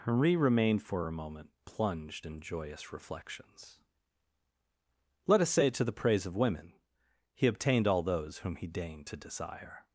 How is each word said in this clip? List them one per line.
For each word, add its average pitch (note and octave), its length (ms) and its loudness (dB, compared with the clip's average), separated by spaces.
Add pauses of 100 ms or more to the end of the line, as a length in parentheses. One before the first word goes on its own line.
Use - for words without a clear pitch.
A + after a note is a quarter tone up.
Henri C3+ 300 4
remained A#2 480 4
for F2 240 -2
a E2 40 -4
moment D#2 400 -8 (140)
plunged E2 640 -4
in D#2 160 -10
joyous D#2 520 -10
reflections. - 880 -14 (1500)
Let G3 140 6
us E3+ 100 2
say D3 200 4
to B2 140 -2
the A2+ 80 0
praise G#2 320 2
of F2 120 -6
women, G2+ 380 0 (600)
he - 120 2
obtained A#2 400 2
all F#2+ 160 4
those D#2+ 360 -2
whom F2 180 -6
he F2+ 100 -10
deigned E2 400 -8
to - 100 -10
desire. - 680 -12 (100)